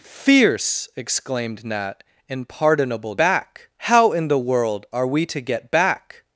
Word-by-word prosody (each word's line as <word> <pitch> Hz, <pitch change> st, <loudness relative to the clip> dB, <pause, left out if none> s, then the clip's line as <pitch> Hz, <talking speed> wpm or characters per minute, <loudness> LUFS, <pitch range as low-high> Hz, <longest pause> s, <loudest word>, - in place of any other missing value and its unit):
"Fierce!" 275 Hz, -, +3 dB
exclaimed 115 Hz, -5 st, -4 dB
Nat 105 Hz, -4 st, -7 dB, 0.2 s
in 130 Hz, -2 st, -8 dB
pardonable 125 Hz, -9 st, -1 dB
back. -, -, 0 dB
"How 230 Hz, 0 st, +5 dB
in 160 Hz, -2 st, -2 dB
the 145 Hz, -2 st, +2 dB
world 120 Hz, -5 st, -2 dB
are 125 Hz, +1 st, -2 dB
we 150 Hz, +5 st, 0 dB
to 150 Hz, -, -6 dB
get 120 Hz, -, -6 dB
back?" -, -, 0 dB
130 Hz, 140 wpm, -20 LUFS, 115-155 Hz, 0.2 s, How